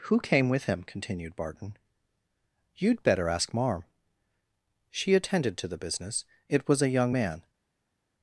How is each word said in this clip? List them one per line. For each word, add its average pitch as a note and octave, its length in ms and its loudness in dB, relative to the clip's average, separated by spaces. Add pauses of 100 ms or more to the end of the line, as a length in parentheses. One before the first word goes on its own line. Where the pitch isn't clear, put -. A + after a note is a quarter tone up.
"Who A3+ 140 2
came C3+ 300 4
with C3 140 0
him?" F2 180 -2
continued F2 540 -8
Barton. E2+ 420 -8 (960)
"You'd A3+ 280 0
better F2+ 260 4
ask E2+ 240 -2
marm. A2+ 320 -2 (1040)
She - 240 0
attended E3+ 460 0
to - 80 -6
the F2 100 -6
business. F2 480 -8 (240)
It C#3 180 0
was C#3+ 140 4
a C#3 80 2
young B2+ 260 2
man." F#2+ 360 -2 (760)